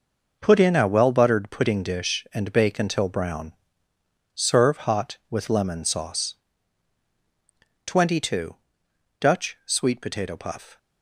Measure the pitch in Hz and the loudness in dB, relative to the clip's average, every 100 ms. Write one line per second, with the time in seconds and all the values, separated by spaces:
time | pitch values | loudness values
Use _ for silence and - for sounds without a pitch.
0 | _ _ _ _ - 208 185 170 104 104 | _ _ _ _ 4 6 6 4 4 4
1 | 127 123 120 110 101 - 110 101 92 90 | 4 4 4 2 -2 -4 -2 0 -4 -4
2 | - - - - 101 113 107 - 101 - | -4 -8 -8 -6 0 2 0 0 -4 -2
3 | 95 98 90 80 78 _ _ _ _ _ | -2 -4 -4 -6 -10 _ _ _ _ _
4 | _ _ _ - - 127 123 147 - 104 | _ _ _ -8 2 4 4 2 -2 -2
5 | 113 - _ 110 - 110 95 82 80 - | -4 -14 _ -6 -2 -2 -2 -4 -6 -6
6 | 80 - - - _ _ _ _ _ _ | -6 -8 -8 -10 _ _ _ _ _ _
7 | _ _ _ _ _ _ _ _ - 185 | _ _ _ _ _ _ _ _ -2 0
8 | 175 165 - 98 82 - _ _ _ _ | 2 -2 -4 -6 -6 -14 _ _ _ _
9 | _ _ 139 175 - - - - 131 123 | _ _ 0 0 -4 -12 -8 -4 -2 -4
10 | - 110 90 82 92 80 - - _ _ | -8 -8 -8 -8 -12 -14 -18 -20 _ _